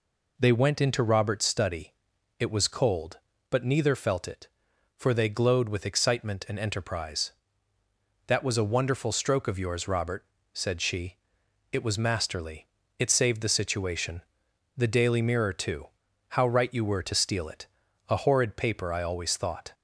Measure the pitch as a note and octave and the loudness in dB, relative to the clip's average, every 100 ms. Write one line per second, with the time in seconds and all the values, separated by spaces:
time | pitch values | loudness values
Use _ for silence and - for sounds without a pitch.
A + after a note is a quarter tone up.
0 | _ _ _ _ B2 A#2 C#3 D3 C#3 B2 | _ _ _ _ 4 6 4 4 0 2
1 | A2+ A2 G#2+ G#2 - - G2 E2+ D2+ _ | 4 4 4 0 -2 0 0 -2 -10 _
2 | _ _ _ _ A#2+ G#2+ - - B2 F2 | _ _ _ _ -2 0 0 2 0 0
3 | E2+ - _ _ _ B2+ A#2+ D3 D3 C3+ | -6 -16 _ _ _ -2 2 2 2 0
4 | A2 F#2 - - - _ _ _ _ _ | 0 -2 -4 -12 -18 _ _ _ _ _
5 | C3 A#2 A2 G#2 A#2+ B2+ A2 G#2 G#2 - | 0 2 2 2 4 4 2 -2 -2 0
6 | - B2 G#2+ F#2+ - G2+ G#2+ G2+ - F2 | 0 0 -2 -8 -8 -6 -4 -4 -6 -8
7 | D#2 D2+ - _ _ _ _ _ _ _ | -6 -6 -8 _ _ _ _ _ _ _
8 | _ _ - B2 C3 A#2 G#2 B2 C3+ C3+ | _ _ -2 0 2 0 2 2 0 -2
9 | A2+ - - C#3 - F#2+ F2+ F2 - F#2 | -2 -2 0 0 0 -4 -4 -4 -2 -2
10 | E2+ G2 _ _ _ - - F2 - F#2 | -2 -6 _ _ _ -6 -4 -2 -4 -4
11 | F2 _ _ _ _ _ _ C3+ A#2+ G2+ | -8 _ _ _ _ _ _ -4 -2 0
12 | A#2 A#2 - F#2 E2 D#2 _ _ _ _ | 0 0 -2 -6 -8 -12 _ _ _ _
13 | B2 - B2 A2+ A2 - G2+ G#2+ F#2+ E2+ | 0 4 2 2 0 0 0 -2 -2 -4
14 | - E2+ _ _ _ _ _ - A#2+ A#2+ | -6 -8 _ _ _ _ _ -2 2 4
15 | A#2+ A#2 A#2 A#2+ G#2 F2+ - D#2 - _ | 4 4 2 2 0 -2 -6 -6 -10 _
16 | _ _ _ - B2 B2 B2+ B2 G#2 G2 | _ _ _ 0 4 4 2 0 0 0
17 | - - - G2 D2+ - - _ _ _ | -2 -2 0 -2 -4 -12 -20 _ _ _
18 | - G#2 - C3+ A#2 - A#2+ G#2 F2+ F2 | -4 0 4 4 2 0 -2 -2 -4 -2
19 | E2+ F2 F2 - F#2 D#2 - - | -2 -4 -4 -2 -4 -6 -12 -20